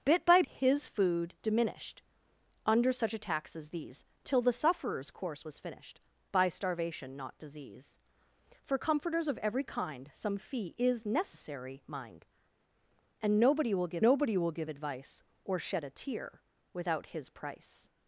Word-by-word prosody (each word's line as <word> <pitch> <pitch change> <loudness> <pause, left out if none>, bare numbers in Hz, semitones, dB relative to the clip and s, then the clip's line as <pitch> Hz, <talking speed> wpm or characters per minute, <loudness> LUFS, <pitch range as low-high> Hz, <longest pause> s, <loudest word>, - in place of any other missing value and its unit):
Bit 320 +6 +5
by 350 +1 +10
his 270 +2 +2
food 175 -4 +1
diminished, 225 +1 0 0.6
Under 235 +4 +5
such 230 -3 0
attacks 185 -8 -2
as 155 -2 -6
these; 155 -5 -7 0.2
Till 255 -3 +3
the 245 0 +5
sufferer's 250 - +1
course 160 -4 -6
was 155 -2 -6
finished - - -11 0.3
By 185 0 +6
starvation 170 -7 -3
not 135 -2 -9
disease. 145 -2 -9 0.6
For 270 - +1
comforters 320 +3 +1
of 285 - 0
every 240 +6 0
kind 140 - -5
Some 200 -1 -1
fee 205 - -6
is 245 -2 +2
necessary, 145 - -2
mind; 125 - -9 1.0
And 210 0 +4
nobody 245 -1 +5
will 180 -1 0
give 170 +5 +1
nobody 240 - +5
will 170 -1 +1
give 160 -1 -4
advice, 145 -3 -3 0.2
Or 185 -2 -1
shed 180 -2 -1
a 140 - -6
tear, 260 - -7 0.3
without 175 -3 -2
his 155 -6 -6
price. - - -7
185 Hz, 150 wpm, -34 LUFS, 155-250 Hz, 1.0 s, by